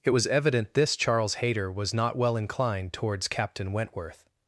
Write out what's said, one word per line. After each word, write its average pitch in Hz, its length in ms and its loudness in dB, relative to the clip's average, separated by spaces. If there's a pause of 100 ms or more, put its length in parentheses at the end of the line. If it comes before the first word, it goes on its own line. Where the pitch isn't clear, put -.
It 135 80 4
was 123 180 4
evident 131 480 2
this 147 200 4
Charles 113 400 0
Hayter 107 340 -2
was 98 240 -4
not 113 220 0
well 120 220 2
inclined 104 560 -2
towards 101 340 -2
Captain 98 460 -4
Wentworth. 101 560 -6 (200)